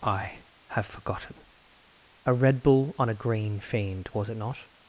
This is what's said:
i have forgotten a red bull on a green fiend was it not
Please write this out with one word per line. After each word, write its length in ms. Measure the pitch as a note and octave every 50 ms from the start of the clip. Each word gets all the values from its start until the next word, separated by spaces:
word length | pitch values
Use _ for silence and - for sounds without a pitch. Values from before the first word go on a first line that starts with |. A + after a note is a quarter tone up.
| -
i 420 | A#2 G2 F#2+ G2+ G2 - - - - _ - -
have 180 | - - - G#2+
forgotten 500 | - - - - - - - - - - - - - - - _ - - - _ - - - - - - - _
a 80 | C3 B2+
red 300 | B2 C3 C3 C3+ B2+ -
bull 320 | C#3 C3+ C3+ C3+ D3 -
on 120 | - C3 A#2
a 40 | A2
green 460 | G#2 - A#2+ A2+ G#2+ G#2+ G#2+ G#2 G2+
fiend 500 | - - - A2+ G2+ F#2+ F#2+ F#2+ F2+ - -
was 160 | G#2+ G2+ G#2+
it 80 | A2+
not 340 | A2 G#2 A2+ C3+ - - - - - _